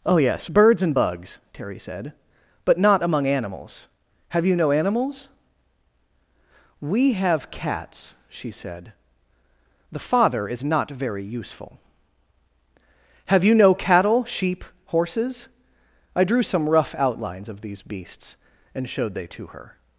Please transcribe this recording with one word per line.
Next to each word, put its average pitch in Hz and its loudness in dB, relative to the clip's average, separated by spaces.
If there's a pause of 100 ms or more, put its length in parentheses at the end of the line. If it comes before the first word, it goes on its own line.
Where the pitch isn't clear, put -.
"Oh, 185 4
yes, 123 2
birds 208 6
and 160 0
bugs," 95 -2 (160)
Terry 101 -10
said, 98 -10 (540)
"but 175 6
not 196 4
among 156 0
animals 104 -6 (420)
have 170 0
you 185 4
no 160 2
animals?" 214 -2 (1500)
"We 226 0
have 180 0
cats," - -8 (160)
she - -12
said. 90 -12 (960)
"The 147 -10
father 127 0
is 120 -6
not 147 -2
very 113 -6
useful." - -12 (1500)
"Have 185 4
you 214 6
no 202 8
cattle 196 2
sheep - -4 (240)
horses?" 226 -2 (680)
I 180 4
drew 233 2
some 156 0
rough 156 4
outlines 110 -2
of 104 -12
these 101 -10
beasts - -12 (380)
and 131 -6
showed 110 -4
they 90 -6
to 95 -12
her. - -18 (220)